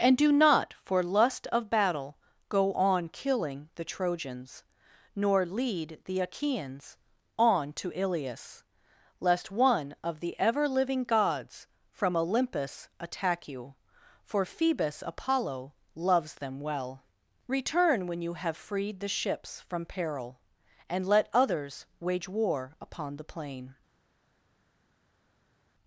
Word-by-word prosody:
And 255 +1 +7
do 295 +1 +6
not 300 0 +7
for 185 -1 +1
lust 215 +8 +3
of 235 -2 0
battle 175 -10 +1 0.3
go 195 -1 +3
on 185 -3 +2
killing 160 - -2
the 165 - -6
Trojans 145 -10 -5 0.5
nor 200 -2 +3
lead 180 - -3
the 185 0 -2
Achaeans 180 - -4 0.4
on 200 -11 +4
to 180 +3 -5
Ilius, 170 -10 -4 0.6
lest 180 +1 +2
one 205 - +3
of 165 -2 -4
the 170 +1 -5
ever 290 +6 +3
living 265 -1 +1
gods 225 -3 0 0.2
from 185 -8 0
Olympus 170 - -1
attack 175 0 -2
you, 135 -1 -10 0.5
for 200 -3 0
Phoebus 320 - 0
Apollo 145 - -2 0.2
loves 170 -2 +2
them 135 0 -8
well: 135 -3 -5 0.4
return 270 - +2
when 170 -1 -4
you 170 0 -3
have 165 -2 -3
freed 200 0 -5
the 200 - -4
ships 200 - -2
from 170 -2 -6
peril, 145 -9 -6 0.5
and 185 +1 -2
let 210 +2 +5
others 155 - +2 0.2
wage 180 +1 -2
war 170 -10 -1
upon 145 -3 -8
the 155 - -10
plain. 135 -5 -10
180 Hz, 125 wpm, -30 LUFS, 150-220 Hz, 0.6 s, And